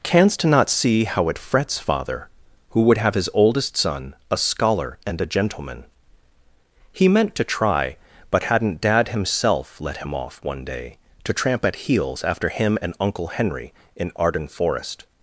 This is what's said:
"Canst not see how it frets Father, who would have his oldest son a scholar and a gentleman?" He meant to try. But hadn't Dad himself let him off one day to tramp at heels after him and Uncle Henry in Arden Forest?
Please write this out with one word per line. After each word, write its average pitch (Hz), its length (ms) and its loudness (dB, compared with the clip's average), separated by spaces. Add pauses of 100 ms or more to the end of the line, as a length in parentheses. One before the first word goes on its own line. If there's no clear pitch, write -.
"Canst 185 400 4
not 151 240 4
see 110 360 2
how 95 260 0
it 76 80 -4
frets - 400 -2
Father, - 500 -4 (440)
who 113 100 2
would 113 160 6
have 107 160 0
his 95 220 -2
oldest 117 420 4
son 69 380 -4 (160)
a 92 60 0
scholar 107 680 -2
and 82 160 -4
a 87 60 -2
gentleman?" 69 580 -4 (1040)
He - 160 4
meant 208 280 4
to - 80 -2
try. 76 540 0 (340)
But 95 120 2
hadn't 110 380 0
Dad 113 280 2
himself 98 680 -2
let 73 180 -6
him 71 180 -8
off 64 280 -10
one 67 220 -6
day 62 320 -10 (260)
to 113 100 -2
tramp 127 320 0
at 92 100 2
heels 73 480 -2
after 85 260 -2
him 107 300 0
and 87 200 -6
Uncle 98 280 -2
Henry 76 460 -4 (240)
in 87 180 -6
Arden 82 320 -2
Forest? - 560 -4 (200)